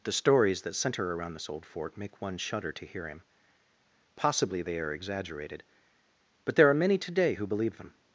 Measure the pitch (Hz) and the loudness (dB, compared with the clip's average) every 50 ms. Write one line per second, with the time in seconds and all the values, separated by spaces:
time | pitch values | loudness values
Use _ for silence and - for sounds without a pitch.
0 | _ 107 98 - - 147 139 135 110 98 92 87 - 85 87 - - 131 123 - | _ -4 -4 2 4 6 6 6 6 4 2 0 -4 -8 -6 -4 -4 -4 -2 -2
1 | 98 90 85 85 85 85 82 80 - - 76 78 82 - - 87 78 80 _ - | -4 -4 -4 -4 -6 -8 -8 -10 -10 -10 -10 -10 -12 -12 -10 -8 -8 -8 _ -10
2 | 101 101 - _ 104 98 92 87 - - - 107 92 80 - - - - - 98 | -12 -12 -10 _ -8 -8 -6 -6 -6 -4 -4 -4 -4 -6 -8 -8 -14 -12 -10 -10
3 | 85 78 76 80 _ _ _ _ _ _ _ _ _ _ _ _ _ _ _ _ | -10 -10 -12 -14 _ _ _ _ _ _ _ _ _ _ _ _ _ _ _ _
4 | _ _ _ - - 147 139 - 139 95 95 90 82 87 85 82 80 76 76 78 | _ _ _ 0 0 2 2 2 0 0 0 -4 -2 -2 -2 -2 -2 -4 -4 -6
5 | 92 98 98 98 92 85 80 73 76 73 76 76 - _ _ _ _ _ _ _ | -6 -6 -6 -6 -6 -6 -8 -10 -10 -10 -12 -14 -16 _ _ _ _ _ _ _
6 | _ _ _ _ _ _ _ _ _ - - - 156 143 143 151 170 196 202 185 | _ _ _ _ _ _ _ _ _ 0 6 8 8 8 8 4 4 2 2 2
7 | - - 170 185 180 156 101 - 104 95 107 104 113 113 - - - - _ _ | 0 -2 0 2 2 2 0 -2 -4 -4 -2 -2 -2 -2 -4 -6 -18 -18 _ _
8 | _ _ | _ _